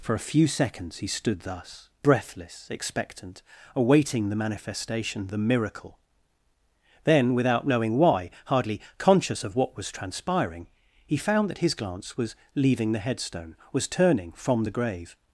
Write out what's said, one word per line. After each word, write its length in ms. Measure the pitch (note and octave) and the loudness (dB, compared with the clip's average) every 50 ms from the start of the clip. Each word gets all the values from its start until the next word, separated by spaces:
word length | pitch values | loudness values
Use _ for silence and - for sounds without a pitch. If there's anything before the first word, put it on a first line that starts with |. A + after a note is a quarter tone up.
For 140 | - - A2+ | -2 -2 -4
a 100 | G2+ - | -4 -4
few 220 | - - D3 D#3+ | 0 4 4 4
seconds 500 | D3 - - C#3 G#2+ - - F2+ E2+ - | 4 2 -2 -2 -2 -2 -10 -12 -12 -10
he 100 | - - | -10 -8
stood 340 | F#2+ - - - B2 G#2+ F2 | -8 -8 -4 -2 -2 -2 -2
thus, 480 | - F#2+ F#2 F2+ - - - - - _ _ _ | -6 -12 -12 -12 -14 -18 -20 -20 -20 _ _ _
breathless, 640 | - C#3+ C#3 - - - - - E2+ - - - - - | 4 4 4 4 2 -8 -14 -16 -16 -16 -18 -20 -12 -12
expectant, 720 | - - - - - A#2+ - - - - - F#2 F#2 - _ _ - - - - - | -10 -8 -8 -6 -4 -4 -6 -6 -12 -16 -16 -16 -16 -18 _ _ -20 -20 -20 -8 -2
awaiting 540 | C#3 B2 A#2 C#3+ D#3 C#3 - - A#2 G#2 G2+ | 0 4 6 6 6 4 2 -2 -2 0 0
the 60 | G#2+ | -2
manifestation, 920 | G#2+ G#2+ A2 G#2+ G2+ - - G#2 - - - A2+ A2+ G#2+ - - A2 G2 | -2 -2 -4 -4 -6 -8 -10 -10 -10 -8 -6 -6 -4 -4 -6 -6 -6 -8
the 100 | F#2+ G#2 | -6 -4
Miracle. 640 | G#2+ G#2+ A2+ B2+ B2 G#2+ G2 _ - - F2 - _ _ _ _ _ _ _ _ _ _ _ _ _ _ _ _ _ _ _ _ _ _ | -2 2 2 4 2 2 -2 _ -12 -18 -18 -20 _ _ _ _ _ _ _ _ _ _ _ _ _ _ _ _ _ _ _ _ _ _
Then, 320 | D3+ D#3+ D3 B2 B2 B2+ | 4 4 6 6 4 2
without 320 | B2 A#2+ B2 A#2+ A#2+ - | 2 2 2 2 2 2
knowing 300 | C#3+ B2+ A#2 A2+ A2 A2 | 0 0 2 2 0 2
why, 340 | B2+ E3+ E3+ B2 F#2 F2+ F2 - - _ | 4 4 4 4 2 -2 -8 -14 -20 _
hardly 360 | - C#3 B2+ A#2+ G#2+ G#2+ G2+ - - _ | 0 0 0 2 0 -6 -6 -8 -18 _
conscious 460 | _ - F#3+ G3 F3+ - - A#2+ - - | _ 4 6 6 6 4 0 -6 -6 -6
of 120 | G#2 F#2+ | -4 0
what 220 | B2 C3 - _ | 0 0 0 _
was 140 | - G2 - | -12 -12 -10
transpiring, 760 | - - G#2 F#2 - - - - F3+ F#3 C3+ F2 E2 E2+ F2 _ _ _ _ _ _ _ _ | -10 -10 -10 -8 -10 -8 -4 -2 0 0 -2 -2 -6 -12 -16 _ _ _ _ _ _ _ _
he 120 | _ D#3 | _ -4
found 320 | C#3 - - G#3+ G#3+ G#3+ F#3+ | -2 0 0 2 2 0 0
that 100 | - - | -2 -2
his 160 | E3+ D#3+ - | -2 -2 0
glance 420 | - A2 F#2+ F2 F#2+ - - - | -2 -6 -6 -6 -8 -12 -10 -4
was 180 | - A#2+ A2 - _ _ _ _ | -4 -4 -4 -4 _ _ _ _
leaving 360 | C#3+ C3+ C3+ B2+ A2+ A2+ A2 | 2 2 2 4 2 2 0
the 80 | A2 A2 | 0 -2
headstone, 560 | F#2+ C3 A#2+ - - - - F2 E2 E2 D#2+ _ - _ | -2 -4 -4 -4 -6 -10 -10 -12 -14 -14 -18 _ -20 _
was 160 | - C3+ - | -4 -4 -4
turning 460 | - - - F3+ F3+ D#3 G#2 F2 E2 - | -2 2 4 4 4 4 2 0 -6 -14
from 300 | - - - B2+ A2+ | -8 -2 0 0 0
the 100 | A2 G#2+ | 0 -2
grave. 440 | - B2 A#2+ A#2 G2 F2 E2+ - - _ _ _ | -2 -4 -4 -4 -6 -8 -12 -16 -18 _ _ _